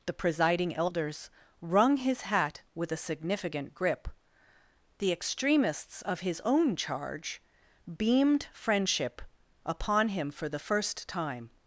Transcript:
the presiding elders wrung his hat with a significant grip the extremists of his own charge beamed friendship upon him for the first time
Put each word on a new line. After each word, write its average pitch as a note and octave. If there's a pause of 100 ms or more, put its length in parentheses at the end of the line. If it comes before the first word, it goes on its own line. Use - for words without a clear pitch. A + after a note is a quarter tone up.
the F3+
presiding E3+
elders E3 (320)
wrung G#3
his C4
hat F3+ (120)
with E3
a D#3+
significant D#3
grip - (920)
the F#3+
extremists C4
of F3+
his F3+
own C4+
charge C#3 (560)
beamed C4+
friendship G3 (440)
upon G#3+
him D#3
for D#3
the D3
first -
time C3 (160)